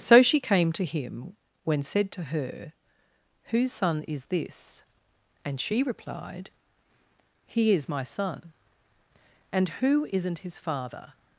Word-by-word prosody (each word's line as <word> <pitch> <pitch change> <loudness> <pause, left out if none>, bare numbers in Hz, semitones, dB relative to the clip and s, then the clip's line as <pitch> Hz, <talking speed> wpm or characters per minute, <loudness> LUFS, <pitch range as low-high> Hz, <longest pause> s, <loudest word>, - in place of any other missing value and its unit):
So 240 +1 +12
she 275 +4 +6
came 185 - +3
to 180 +3 -1
him, 155 - -6 0.3
when 150 -3 +2
said 205 +7 +1
to 180 - -6
her," 150 +1 -5 0.8
Whose 245 +3 +3
son 170 -10 0
is 145 -4 -6
this?" 180 -4 -5 0.6
and 140 -2 -4
she 215 - +2
replied," 255 -4 -6 1.0
He 225 -2 +3
is 165 -8 +3
my 140 -4 -3
son."" 170 +2 -5 1.0
And 185 0 +3
who 280 - +2
isn't 180 -3 -1
his 180 0 -8
father 135 -6 -6
175 Hz, 130 wpm, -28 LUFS, 150-210 Hz, 1.0 s, So